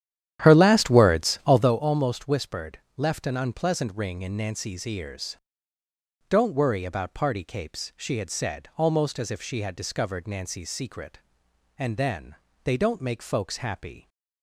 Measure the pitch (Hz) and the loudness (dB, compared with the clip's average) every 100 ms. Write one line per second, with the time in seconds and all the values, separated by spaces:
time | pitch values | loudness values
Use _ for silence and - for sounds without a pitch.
0 | _ _ _ - 160 156 196 220 - 120 | _ _ _ 4 8 10 8 6 6 8
1 | 101 82 - - - 131 127 117 151 147 | 8 6 0 -2 4 6 6 2 0 0
2 | 131 117 - 139 - 95 78 - _ - | -2 -4 -4 -4 -4 -8 -10 -16 _ -4
3 | 151 156 147 127 131 - 175 175 123 98 | -4 -2 -4 -4 -4 -2 -2 0 -4 -2
4 | 101 90 92 104 107 107 113 90 117 104 | -4 -4 -4 -4 -4 -6 -8 -8 -6 -6
5 | 73 67 - - _ _ _ _ _ _ | -8 -10 -12 -12 _ _ _ _ _ _
6 | _ _ _ 190 233 139 143 101 90 98 | _ _ _ 2 2 2 2 0 -2 -4
7 | 90 - 147 101 - 104 78 - - _ | -6 -2 -2 -2 -6 -10 -10 -10 -12 _
8 | - 120 92 - 110 76 - - 160 156 | -6 -4 -4 -4 -4 -6 -12 -2 0 2
9 | 147 - 113 110 - 123 101 90 - - | -2 -4 -8 -8 -6 -6 -6 -8 -8 -4
10 | 107 92 95 98 92 101 85 - 131 - | -4 -4 -6 -8 -8 -10 -10 -10 -10 -10
11 | 73 - _ _ _ _ _ - 131 107 | -16 -18 _ _ _ _ _ -8 -6 -2
12 | 139 87 62 - _ _ - 127 220 226 | -4 -4 -12 -20 _ _ -4 0 0 -2
13 | 131 120 - 117 95 - 117 95 - - | -6 -8 -4 -4 -4 -6 -8 -8 -12 -16
14 | _ _ _ _ | _ _ _ _